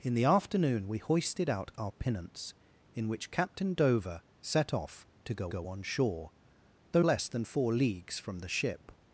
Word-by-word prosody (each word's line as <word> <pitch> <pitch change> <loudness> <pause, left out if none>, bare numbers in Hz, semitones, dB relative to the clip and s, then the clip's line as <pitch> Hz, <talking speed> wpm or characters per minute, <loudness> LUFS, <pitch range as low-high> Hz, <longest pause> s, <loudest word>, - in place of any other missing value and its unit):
In 125 -2 0
the 120 +2 +4
afternoon 160 - +4
we 110 +1 -3
hoisted 170 - +1
out 95 - -1
our 100 -3 -5
pinnance, 105 -6 -5 0.4
in 115 -2 -4
which 110 0 -4
Captain 185 +1 -1
Dover 115 - +3 0.2
set - - +2
off - - -4 0.2
to - - -4
go - - -6
go 85 - -6
on 95 +1 -8
shore, 95 - -1 0.6
though 170 - +7
less 165 - +4
than 120 -3 -3
four 120 +2 0
leagues 115 -7 +1
from 100 -5 -7
the 90 +1 -10
ship. - - -2
115 Hz, 175 wpm, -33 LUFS, 95-145 Hz, 0.6 s, though